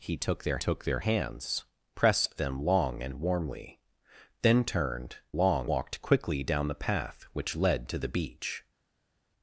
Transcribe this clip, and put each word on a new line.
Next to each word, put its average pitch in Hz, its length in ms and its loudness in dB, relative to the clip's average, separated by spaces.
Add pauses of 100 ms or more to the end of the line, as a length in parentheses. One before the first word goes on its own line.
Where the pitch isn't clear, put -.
He 85 160 -4
took - 260 -2
their 71 140 0
took - 280 -2
their 65 140 0
hands, 67 680 -2 (280)
pressed - 420 2
them 69 280 -2
long 76 360 2
and 65 200 -6
warmly, 78 580 -2 (640)
then 117 220 6
turned 62 540 -2 (180)
long 76 360 4
walked 67 360 -2
quickly 78 420 2
down 73 240 0
the 73 80 -2
path 71 560 -4
which - 240 -4
led 80 320 2
to 87 100 -4
the - 120 -2
beach. - 560 -6 (760)